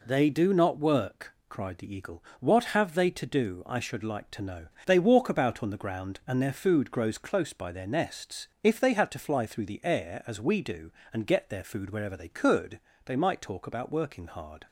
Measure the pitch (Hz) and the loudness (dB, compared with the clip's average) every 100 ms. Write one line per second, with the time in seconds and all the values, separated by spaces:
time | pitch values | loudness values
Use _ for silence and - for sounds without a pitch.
0 | 113 135 147 135 180 190 170 147 151 139 | 0 4 4 4 4 6 4 4 2 2
1 | 98 _ - _ _ - 95 87 104 98 | 0 _ -20 _ _ -8 -8 -8 -10 -10
2 | - 85 - - 127 226 - 208 202 156 | -10 -16 -18 -4 4 4 4 0 2 2
3 | 180 175 135 143 110 90 - 123 - 107 | 0 0 -2 0 -2 -6 -6 -4 -4 -6
4 | 110 104 - - 98 87 80 _ - 180 | -6 -6 -10 -10 -8 -8 -14 _ 4 6
5 | 185 247 247 165 123 - 107 101 104 92 | 8 6 6 2 0 0 -6 -4 -6 -6
6 | 95 95 - 127 135 135 196 165 120 - | -8 -10 -2 0 0 0 4 4 2 0
7 | 110 107 - 202 151 - 90 90 92 151 | -2 -2 -4 -2 -2 -6 -10 -8 -2 -2
8 | 139 - - - - _ 214 214 262 214 | -2 -8 -14 -14 -14 _ 2 4 2 2
9 | 180 131 - 139 110 - 104 101 170 147 | 0 -2 -2 0 0 -4 -6 -6 -2 -2
10 | 85 104 - 98 123 208 131 85 80 _ | -4 -10 -10 -4 0 0 -2 -8 -10 _
11 | - 113 107 - - 98 - 104 98 107 | -8 -6 2 0 0 -10 -8 -8 -6 -6
12 | 104 92 87 - 277 123 87 - _ _ | -6 -8 -12 0 4 4 0 -16 _ _
13 | - 127 185 - - 92 - 113 127 156 | -6 -2 0 -2 -8 -10 -8 -8 -4 -4
14 | 156 - 85 87 78 76 - | -4 -8 -12 -12 -14 -16 -20